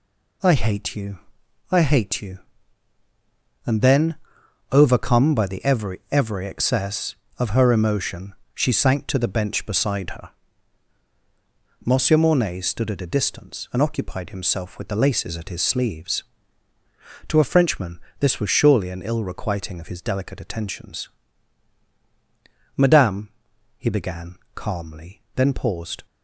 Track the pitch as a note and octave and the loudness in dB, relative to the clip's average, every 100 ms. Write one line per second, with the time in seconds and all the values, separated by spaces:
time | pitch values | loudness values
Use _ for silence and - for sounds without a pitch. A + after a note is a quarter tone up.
0 | _ _ _ _ - D3+ A2+ G2+ - G#2+ | _ _ _ _ 4 6 4 2 -4 -8
1 | G2+ F#2+ - _ _ _ _ F3+ D3 C#3+ | -8 -10 -16 _ _ _ _ 2 4 4
2 | G#2+ - G2 F#2 _ _ _ _ _ _ | 2 -6 -8 -12 _ _ _ _ _ _
3 | _ _ _ _ _ _ - A2 B2 C#3 | _ _ _ _ _ _ -4 2 4 4
4 | D#3+ - - _ _ _ _ C3+ C#3+ A#2+ | 2 -4 -18 _ _ _ _ 6 6 4
5 | - A#2+ D3 B2+ G2 F#2 C#3 B2+ G#2 F#2 | 4 4 6 4 0 -2 0 0 -2 -8
6 | _ D3 A2+ G2 F#2+ - - A2 G2 - | _ -2 0 -4 -6 -4 -2 -2 -2 -6
7 | - - _ _ A#2+ G#2+ B2+ A2+ G#2+ G#2 | -10 -12 _ _ 0 4 6 4 2 0
8 | - F2+ G2 - _ - - A#2 C3 C#3 | -4 -8 -12 -16 _ -4 -2 2 2 2
9 | - B2 A2+ A2 G#2 - - G2 G#2+ G2+ | -2 -2 0 -2 -2 -4 -4 -4 -2 -4
10 | F#2 - - _ _ _ _ _ _ _ | -6 -10 -14 _ _ _ _ _ _ _
11 | _ _ _ _ _ _ _ _ A#2 C3 | _ _ _ _ _ _ _ _ 0 0
12 | - D#3 D#3+ D3+ G#2 F#2 - - G#2+ F#2 | 4 4 4 2 0 -4 -8 -4 -4 -4
13 | F2 C#3 - - - - - A#2+ D3 - | -4 -2 -2 -8 -16 -16 -6 -2 0 -2
14 | - - F2+ F#2 F2+ G2 F#2 - G2 G#2 | -6 -8 -8 -6 -4 -4 -6 -10 -6 0
15 | C#3 B2 - E2 - F2 - B2+ B2 D#2+ | 2 0 -4 -8 -8 -6 -4 -2 -2 -4
16 | D#2+ - _ _ _ _ _ _ _ _ | -8 -8 _ _ _ _ _ _ _ _
17 | - - - D#3 C#3+ F3+ F3 - F2 F2 | -20 -20 0 2 4 2 2 -2 -8 -10
18 | - _ C#3 - G2+ - D3 B2+ F2+ F#2 | -16 _ -2 0 -2 4 6 4 0 -6
19 | F#2+ A#2 F#2+ F2 - G2+ - F2+ D#2+ F2 | -4 -2 -4 -4 -2 -2 -4 -10 -8 -6
20 | - G2 - F#2 F2+ A2 G#2 - - - | -4 -4 -6 -12 -8 -6 -6 -8 -12 -12
21 | - _ _ _ _ _ _ _ _ _ | -14 _ _ _ _ _ _ _ _ _
22 | _ _ _ _ _ _ _ - C#3 D3+ | _ _ _ _ _ _ _ 0 6 6
23 | A#2 G2 G#2+ _ _ _ _ _ A#2 G2 | 6 0 -10 _ _ _ _ _ -2 -2
24 | F2+ E2+ F2 F2 _ - G#2+ F2+ D#2+ D#2 | -4 -8 -10 -14 _ -8 -6 -6 -8 -14
25 | E2 - _ - C3+ C3 B2 E2+ E2+ - | -16 -20 _ 0 0 2 -2 -4 -8 -14
26 | - _ | -16 _